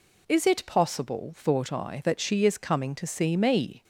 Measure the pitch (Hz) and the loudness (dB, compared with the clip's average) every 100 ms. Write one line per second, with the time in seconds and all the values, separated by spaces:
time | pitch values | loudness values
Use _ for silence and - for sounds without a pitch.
0 | _ _ - 330 370 381 - 196 170 - | _ _ 0 2 4 2 0 2 2 -2
1 | 131 123 147 160 - 135 127 139 - 120 | -6 -6 -8 -4 0 0 0 -6 -6 -4
2 | 165 160 - 202 208 - - 151 135 139 | -2 -2 -2 2 2 2 -2 -2 -2 -6
3 | 170 - 160 175 233 233 123 - | -8 -2 0 2 2 2 0 -8